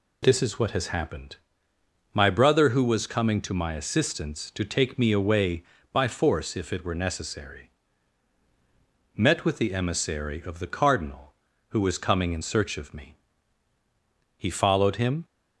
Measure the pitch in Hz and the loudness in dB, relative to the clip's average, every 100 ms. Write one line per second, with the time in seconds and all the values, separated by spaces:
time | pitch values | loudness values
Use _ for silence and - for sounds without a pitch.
0 | _ _ - 117 120 - 107 92 - 87 | _ _ 2 4 0 -2 -2 -2 -2 -4
1 | 78 71 69 - _ _ _ _ _ _ | -4 -10 -14 -20 _ _ _ _ _ _
2 | _ 107 101 92 139 151 147 131 123 110 | _ 2 4 6 6 6 4 4 2 0
3 | - - 113 104 - 92 82 78 - 160 | 0 -2 0 0 -2 -4 -2 -4 -2 -2
4 | 147 - 76 76 - - 104 - 131 - | -2 -6 -8 -10 -14 -6 -2 0 0 2
5 | 117 104 98 107 95 85 _ _ _ 135 | 2 4 4 2 2 -2 _ _ _ 0
6 | 127 - 156 87 - 95 - 92 87 82 | 0 2 2 2 -2 -10 -6 -6 -6 -2
7 | 92 - 78 - 71 - - _ _ _ | -2 -4 -10 -12 -14 -18 -20 _ _ _
8 | _ _ _ _ _ _ _ _ _ _ | _ _ _ _ _ _ _ _ _ _
9 | _ - 117 165 170 - 110 95 87 82 | _ 2 4 4 0 0 -2 0 -2 -2
10 | - 76 76 78 87 85 90 - 143 127 | -4 -4 -6 -8 -10 -10 -10 0 2 2
11 | 73 67 - _ _ _ _ 113 95 - | -4 -12 -20 _ _ _ _ 0 0 0
12 | - 95 87 82 - 113 101 - 73 76 | 0 0 0 -4 -2 -2 -2 -6 -10 -14
13 | 69 - _ _ _ _ _ _ _ _ | -16 -20 _ _ _ _ _ _ _ _
14 | _ _ _ _ 95 - 104 95 101 98 | _ _ _ _ -6 2 2 4 2 2
15 | 120 151 - _ _ _ | -2 -4 -8 _ _ _